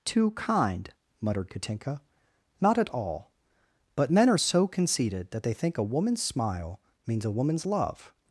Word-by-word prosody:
"Too 220 -2 +3
kind," 105 - -1 0.3
muttered 100 -4 -3
Katinka, 110 +8 -7 0.6
"Not 210 +4 +5
at 220 - +2
all. 120 -4 -6 0.6
But 145 +1 +2
men 215 +9 +7
are 230 - +6
so 180 +2 +4
conceited 125 - 0
that 110 -1 -7
they 115 - 0
think 170 +7 -3
a 110 - +1
woman's 210 - 0
smile 90 -3 -3 0.3
means 115 -1 -3
a 105 -2 -2
woman's 155 +8 0
love. 205 +2 -3
135 Hz, 160 wpm, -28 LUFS, -, 0.6 s, men